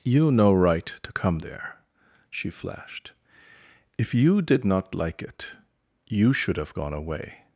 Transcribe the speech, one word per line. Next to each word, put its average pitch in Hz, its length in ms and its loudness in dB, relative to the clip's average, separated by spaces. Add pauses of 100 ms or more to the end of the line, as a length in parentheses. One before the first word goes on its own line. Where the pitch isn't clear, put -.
"You 143 280 4
no 107 200 6
right 90 360 4
to - 240 -14
come 87 280 -2
there!" - 380 -14 (540)
she - 180 -8
flashed. - 600 -14 (880)
"If 117 160 -2
you 170 260 4
did 135 240 2
not 95 300 0
like 82 280 -6
it, - 360 -14 (500)
you 110 240 2
should 95 240 -2
have 76 180 -8
gone 73 220 -8
away." 78 520 -10 (100)